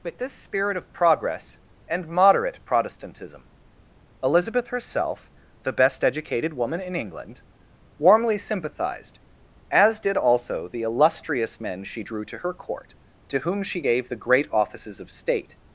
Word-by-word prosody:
With 170 - -8
this 255 +2 -5
spirit 200 0 -2
of - - -10
progress 165 -3 +1 0.3
and 170 0 -3
moderate 195 - +4
Protestantism - - -4 0.7
Elizabeth 225 +8 +2
herself, 245 -1 -3 0.3
the - - -3
best - - +3
educated 155 0 0
woman 130 +9 -2
in 180 -1 -7
England, 105 - -8 0.6
warmly 215 +6 +6
sympathized, 185 -8 -4 0.5
as 215 +2 +6
did 195 0 0
also 120 0 +1
the 120 - -7
illustrious 120 0 +1
men 95 -3 -6
she 110 - -8
drew 105 0 -7
to - - -9
her 180 0 -4
court, - - -10 0.3
to 135 - -1
whom 195 +6 -2
she 180 -2 -3
gave 125 -3 0
the 125 - -6
great 130 +5 +3
offices 105 -1 -1
of - - -13
state. - - -2
165 Hz, 145 wpm, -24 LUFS, 120-195 Hz, 0.7 s, warmly